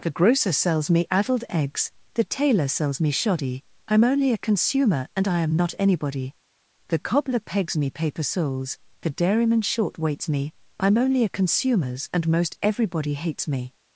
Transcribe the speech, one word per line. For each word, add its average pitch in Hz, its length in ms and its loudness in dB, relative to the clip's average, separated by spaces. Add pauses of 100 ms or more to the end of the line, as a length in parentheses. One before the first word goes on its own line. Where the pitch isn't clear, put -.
The 170 80 -2
grocer 196 420 2
sells 160 380 0
me 170 220 4
addled 208 360 0
eggs; - 440 -2 (240)
the 233 80 2
tailor 240 440 2
sells 143 320 -2
me 151 120 2
shoddy, 135 520 -2 (240)
I'm 214 160 4
only 269 300 2
a 208 60 0
consumer, 208 760 0
and 190 120 0
I 175 140 0
am 156 140 0
not 170 220 0
anybody. 143 560 0 (540)
The 165 100 0
cobbler 247 420 0
pegs 180 380 -4
me 143 140 0
paper 156 320 -4
soles, 135 560 -4 (220)
the 156 100 -2
dairyman 226 500 2
short - 380 -2
weights 156 280 -2
me, 147 280 -2 (240)
I'm 202 180 2
only 262 260 2
a 208 60 0
consumers, 175 840 -2
and 165 160 0
most 165 360 0
everybody 175 500 -2
hates 156 340 -6
me. 127 280 -4 (200)